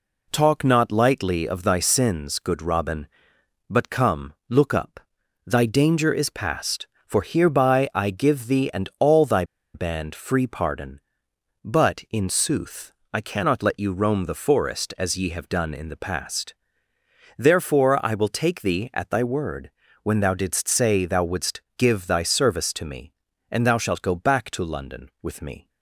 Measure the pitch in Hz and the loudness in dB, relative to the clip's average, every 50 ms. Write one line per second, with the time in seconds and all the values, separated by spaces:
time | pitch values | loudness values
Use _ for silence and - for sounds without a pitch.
0 | _ _ _ _ _ _ - - 151 151 151 _ - 135 123 120 120 - 104 107 | _ _ _ _ _ _ -2 2 4 4 4 _ 2 4 4 4 4 2 2 4
1 | 120 131 139 - - 92 90 82 80 - 92 90 90 104 92 87 - - - - | 4 4 4 2 0 -2 0 0 0 -2 -4 -2 0 0 0 2 2 0 2 2
2 | 127 117 90 78 73 71 - - _ - 87 78 80 85 82 85 78 78 80 78 | 2 2 0 -2 -6 -6 -8 -6 _ -4 -4 -2 -2 0 0 0 0 -2 -6 -6
3 | 73 _ _ _ _ _ _ _ _ _ _ _ _ _ 101 117 - _ - - | -8 _ _ _ _ _ _ _ _ _ _ _ _ _ 0 0 0 _ -2 0
4 | 127 110 85 71 69 71 - _ _ _ 117 135 147 _ - 92 - _ _ - | 0 0 0 -2 -8 -14 -16 _ _ _ 2 2 2 _ 0 -4 -4 _ _ -20
5 | _ _ _ _ _ _ _ _ _ - 117 120 120 113 101 139 143 156 165 156 | _ _ _ _ _ _ _ _ _ -2 2 2 2 2 2 2 4 4 2 2
6 | 156 160 - - 147 - _ - 107 85 71 - - - - - - _ _ _ | 0 0 0 -2 -4 -4 _ -6 -6 -6 -6 -6 -6 -8 -8 -8 -10 _ _ _
7 | _ _ - 104 - - - 165 175 170 139 139 131 131 131 131 135 - - 101 | _ _ -2 -2 -2 0 0 2 2 4 4 4 4 4 4 2 2 0 -2 -2
8 | 101 104 95 92 135 147 151 135 113 113 135 135 135 - - 98 95 - _ _ | -2 -2 -2 2 2 2 2 2 0 0 0 0 0 -2 -2 -4 -6 -6 _ _
9 | 135 147 156 160 156 120 113 95 87 - _ _ _ _ - - 90 85 82 80 | 4 6 6 6 6 4 2 0 0 -2 _ _ _ _ -10 -6 -6 -4 -4 -4
10 | 78 78 78 - - - 131 131 127 120 - - 95 78 71 - 71 67 67 71 | -6 -8 -12 -14 -4 0 0 0 0 -2 -4 -4 -2 -2 -2 -6 -10 -14 -14 -18
11 | _ _ _ _ _ _ _ _ _ _ _ _ _ - 110 160 143 101 87 - | _ _ _ _ _ _ _ _ _ _ _ _ _ -2 2 2 2 2 0 -4
12 | - _ - 110 98 90 - - - - 151 98 - - - - - - _ _ | -10 _ -4 -4 -2 -2 -2 -2 0 0 -2 -2 -4 -8 -12 -16 -18 -18 _ _
13 | _ _ - 110 - - - 202 190 160 127 - 104 104 - - 101 98 92 90 | _ _ -8 -8 -8 -4 -4 0 0 0 0 0 -2 -8 -6 -4 -4 -4 -2 0
14 | 104 107 107 98 90 80 - - - - 147 117 78 65 57 - - - - - | 0 2 2 0 -2 -4 -6 -4 0 2 2 2 2 -2 -4 -6 -8 -10 -6 -6
15 | 95 87 - 92 92 87 82 85 - _ 95 90 82 78 73 67 78 78 73 - | -4 -4 -2 -2 -4 -4 -4 -6 -6 _ -2 -2 -2 -4 -6 -8 -10 -12 -10 -10
16 | - - 92 71 65 - - - - - _ _ _ _ _ _ _ _ _ _ | -8 -6 -6 -6 -6 -6 -8 -8 -8 -10 _ _ _ _ _ _ _ _ _ _
17 | _ _ _ _ - - - - 113 147 175 185 - - 151 143 131 131 135 - | _ _ _ _ -20 -20 -12 4 6 6 6 6 2 2 4 4 6 4 4 2
18 | - 110 110 101 107 101 - - 156 170 180 - - 98 87 90 110 - - - | 0 -2 0 0 0 0 0 0 -2 -2 -2 0 -2 0 0 0 -2 -4 -6 -6
19 | 90 _ - 110 123 120 123 147 147 98 71 69 69 - _ _ _ _ _ _ | -4 _ -2 -2 0 0 -2 -4 -4 -6 -8 -8 -12 -16 _ _ _ _ _ _
20 | _ 104 107 107 98 95 95 92 95 87 - - - - - - 123 110 104 95 | _ 0 2 4 4 2 2 0 -2 -2 -2 -4 -2 -2 0 2 2 4 4 2
21 | 92 80 92 90 90 85 90 87 - - - - _ _ _ - 127 123 113 95 | 2 2 0 0 0 0 -2 -4 -4 -6 -8 -10 _ _ _ 2 2 2 2 2
22 | 90 90 90 85 82 - - - 143 120 90 85 - - - - 85 76 67 62 | 0 0 0 0 0 0 0 2 2 2 2 0 -6 -6 -6 -6 -8 -10 -10 -12
23 | 65 71 _ _ _ _ _ _ _ _ 107 117 120 120 117 113 - 117 90 - | -14 -18 _ _ _ _ _ _ _ _ -2 0 2 2 2 2 0 -2 -4 -2
24 | - 98 90 87 _ 139 139 131 - - - - 92 82 78 69 69 64 64 64 | 0 -2 -2 0 _ 0 0 0 -2 -8 -8 -8 -6 -6 -6 -8 -8 -10 -14 -16
25 | 65 - _ _ - 82 - - 78 71 60 - _ _ _ _ | -16 -20 _ _ -10 -10 -10 -8 -12 -12 -12 -14 _ _ _ _